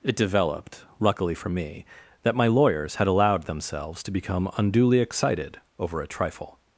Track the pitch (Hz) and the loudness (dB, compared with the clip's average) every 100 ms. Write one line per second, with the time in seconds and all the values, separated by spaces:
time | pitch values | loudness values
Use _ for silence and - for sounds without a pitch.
0 | 147 120 101 98 85 71 - - - _ | -4 -2 0 2 0 -2 -10 -20 -20 _
1 | 107 - 90 82 90 90 76 85 - - | 0 0 -4 -4 -6 -6 -6 -12 -18 -20
2 | - _ 120 120 117 120 143 78 76 - | -20 _ -2 2 4 4 4 2 -4 0
3 | 98 95 104 95 80 78 - 76 76 82 | 2 4 4 2 -2 -8 -6 -8 -8 -10
4 | - 95 - 92 92 - 104 113 123 123 | -6 -6 -2 -2 -2 0 2 4 4 4
5 | 120 - 139 78 69 - _ - 85 82 | 2 0 0 -2 -6 -12 _ -8 -6 -4
6 | 73 - 87 - - _ _ | -8 -4 -4 -4 -16 _ _